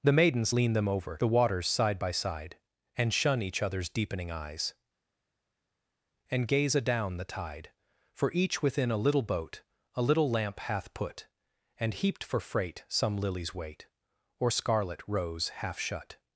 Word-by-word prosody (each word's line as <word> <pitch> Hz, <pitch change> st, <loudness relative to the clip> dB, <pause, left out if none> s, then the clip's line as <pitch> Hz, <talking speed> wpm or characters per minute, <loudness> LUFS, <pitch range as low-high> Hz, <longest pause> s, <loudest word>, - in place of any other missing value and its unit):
The 140 Hz, -1 st, +7 dB
Maidens 125 Hz, -8 st, +5 dB
lean 120 Hz, -2 st, +3 dB
them 105 Hz, -2 st, +2 dB
over 100 Hz, -2 st, -2 dB
The 120 Hz, -, +3 dB
waters 115 Hz, -7 st, +4 dB
side 105 Hz, -5 st, +3 dB
by 90 Hz, -2 st, -2 dB
side, 90 Hz, -, -3 dB, 0.4 s
And 120 Hz, -2 st, +2 dB
shun 135 Hz, 0 st, +4 dB
each 95 Hz, 0 st, -3 dB
other's 95 Hz, -4 st, -1 dB
deepening 95 Hz, -3 st, -3 dB
eyes, 80 Hz, 0 st, -4 dB, 1.6 s
And 125 Hz, -2 st, +1 dB
gaze 140 Hz, +2 st, +4 dB
adown 115 Hz, -9 st, +1 dB
the 90 Hz, -, -6 dB
tide, 80 Hz, -6 st, -8 dB, 0.4 s
For -, -, 0 dB
each 180 Hz, 0 st, +1 dB
within 140 Hz, -3 st, +2 dB
a 110 Hz, -, +1 dB
little 140 Hz, +4 st, +3 dB
boat 80 Hz, -6 st, -4 dB, 0.3 s
A 125 Hz, -, 0 dB
little 150 Hz, +2 st, +4 dB
lamp 110 Hz, -3 st, -1 dB
hath -, -, -4 dB
put, -, -, -7 dB, 0.5 s
And 110 Hz, -1 st, -1 dB
heaped 195 Hz, 0 st, -1 dB
for -, -, -1 dB
freight 90 Hz, -3 st, -4 dB
some 105 Hz, -2 st, +1 dB
lily's 90 Hz, -3 st, -3 dB
weight, 80 Hz, -4 st, -10 dB, 0.5 s
Or 120 Hz, -1 st, +2 dB
scarlet 110 Hz, -6 st, +1 dB
rose 85 Hz, -5 st, -1 dB
half -, -, -7 dB
shut. -, -, -5 dB
110 Hz, 160 wpm, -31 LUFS, 90-125 Hz, 1.6 s, The